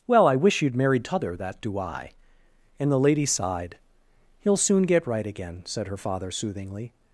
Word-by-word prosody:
Well, 230 -4 +7
I 130 - +4
wish 195 +9 +4
you'd 140 -5 0
married 130 -2 +2
t'other 185 - -3
that 95 0 -10
do 105 -3 -7
I!' 90 -4 -8 0.7
And 140 0 0
the 135 -2 +3
lady 145 +1 +4
sighed. 90 -9 -2 0.6
'He'll 205 -1 +3
soon 195 0 +4
get 175 -2 +3
right 110 -3 -3
again,' 90 -3 -11
said 105 -4 -6
her 100 - -8
father 95 -2 -6
soothingly. 100 +3 -8
115 Hz, 185 wpm, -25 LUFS, 95-145 Hz, 0.7 s, Well